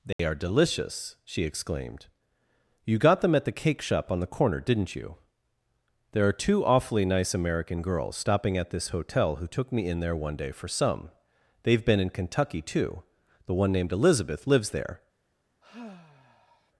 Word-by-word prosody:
"They 85 - -3
are 75 -1 -1
delicious!" 70 - 0
she - - -4
exclaimed. 65 -5 -6 0.8
"You 110 0 +2
got 155 +10 +7
them 180 -6 +4
at 140 - +2
the - - -1
cake 155 -4 -1
shop - - -1
on 90 -1 -1
the 90 - -3
corner, 70 -6 0
didn't 100 - 0
you? - - -11 1.0
There 105 -2 +3
are 100 - +4
two 200 - +1
awfully 125 -5 +3
nice 95 +1 +1
American 85 -1 -2
girls 90 -2 -3
stopping 100 -2 +1
at 85 -1 -4
this - - -3
hotel - - -1
who 85 - -8
took 130 +7 -5
me 110 -7 -1
in 85 -1 -2
there 85 0 -2
one 75 -1 -5
day 70 - -6
for - - -12
some. - - -1 0.5
They've 115 -1 +3
been 110 -4 +5
in 95 -1 0
Kentucky, 95 - -3
too. - - -3 0.4
The - - -4
one 95 +1 +2
named 90 -2 -1
Elizabeth 175 -4 +3
lives 135 -7 +4
there." - - -7
95 Hz, 170 wpm, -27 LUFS, 85-115 Hz, 1.0 s, got